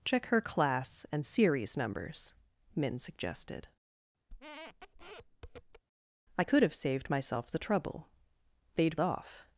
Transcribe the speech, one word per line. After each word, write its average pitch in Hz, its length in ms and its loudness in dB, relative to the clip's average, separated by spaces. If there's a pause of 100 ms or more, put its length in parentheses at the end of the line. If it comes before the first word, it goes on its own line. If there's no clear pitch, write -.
"Check - 240 0
her 226 140 6
class 135 720 0
and 151 140 0
series 147 520 4
numbers," - 560 -4 (420)
Min 131 220 0
suggested. - 680 -8 (2750)
I 175 80 2
could 277 200 6
have 165 120 4
saved 135 340 -2
myself 131 420 -2
the 160 80 -2
trouble. - 500 -2 (680)
They'd 160 240 4
off. - 460 -4 (120)